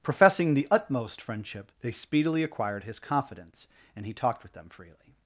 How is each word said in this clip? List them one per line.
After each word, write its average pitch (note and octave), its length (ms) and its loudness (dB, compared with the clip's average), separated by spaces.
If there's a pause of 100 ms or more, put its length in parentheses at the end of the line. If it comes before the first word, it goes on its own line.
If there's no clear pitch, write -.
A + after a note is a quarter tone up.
Professing E3+ 520 6
the C#3 160 2
utmost B2+ 500 0
friendship, G#2+ 500 -12 (100)
they A#2+ 100 -6
speedily D#3+ 520 0
acquired G#2 420 -4
his A2 120 -12
confidence F2+ 680 -6 (280)
and G2+ 100 -12
he G#2+ 80 -8
talked A#2+ 280 0
with - 120 -20
them E2 140 -18
freely. - 480 -20 (100)